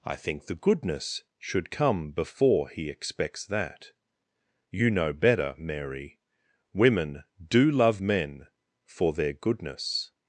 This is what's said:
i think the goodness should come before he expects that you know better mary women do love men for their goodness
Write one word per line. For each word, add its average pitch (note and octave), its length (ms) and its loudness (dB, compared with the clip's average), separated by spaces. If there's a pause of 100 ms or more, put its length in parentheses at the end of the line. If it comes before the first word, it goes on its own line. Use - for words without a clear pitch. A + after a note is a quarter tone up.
i C#2+ 120 -6
think D2+ 300 -6
the - 100 -6
goodness G2 680 -2 (140)
should - 340 -4
come F#2+ 400 0
before E2 580 2
he D#2 200 -6
expects - 560 -8
that G2 460 -6 (800)
you A2+ 200 0
know E2+ 240 0
better D2+ 440 2
mary C#2+ 640 -8 (540)
women F2 500 2 (220)
do B2+ 240 6
love A2+ 320 4
men D#2 480 -2 (380)
for E2 280 0
their D2+ 200 -2
goodness - 760 -4 (160)